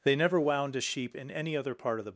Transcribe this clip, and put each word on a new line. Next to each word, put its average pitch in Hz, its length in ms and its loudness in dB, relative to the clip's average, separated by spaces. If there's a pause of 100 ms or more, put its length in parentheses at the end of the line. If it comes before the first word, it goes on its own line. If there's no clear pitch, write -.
They 139 120 6
never 170 240 4
wound 143 360 2
a 127 60 0
sheep - 360 -6
in 131 140 -10
any 156 280 -4
other 131 180 -4
part 113 240 -2
of 104 60 -8
the. - 20 -10 (100)